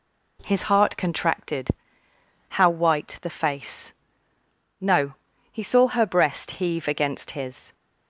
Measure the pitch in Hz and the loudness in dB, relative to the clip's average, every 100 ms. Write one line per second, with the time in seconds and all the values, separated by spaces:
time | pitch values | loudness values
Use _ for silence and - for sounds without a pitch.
0 | _ _ _ _ - 196 - 202 202 - | _ _ _ _ -2 -2 2 2 2 0
1 | 175 160 170 - - 139 127 - _ _ | -4 0 -2 -2 -6 -2 -2 -2 _ _
2 | _ _ _ _ _ - 180 165 165 151 | _ _ _ _ _ 2 2 4 2 2
3 | - - 175 - 156 143 - - - _ | -4 -10 -10 -2 -2 -2 -8 -8 -10 _
4 | _ _ _ _ _ _ _ _ 190 170 | _ _ _ _ _ _ _ _ 2 2
5 | 143 - _ _ _ - 202 247 247 233 | 0 -8 _ _ _ -10 2 4 4 2
6 | 208 180 151 - - - 180 165 - 147 | 2 4 2 0 -8 -4 -2 -2 -4 -2
7 | 143 127 - 151 131 - - _ _ _ | -2 -2 -8 -8 -8 -8 -12 _ _ _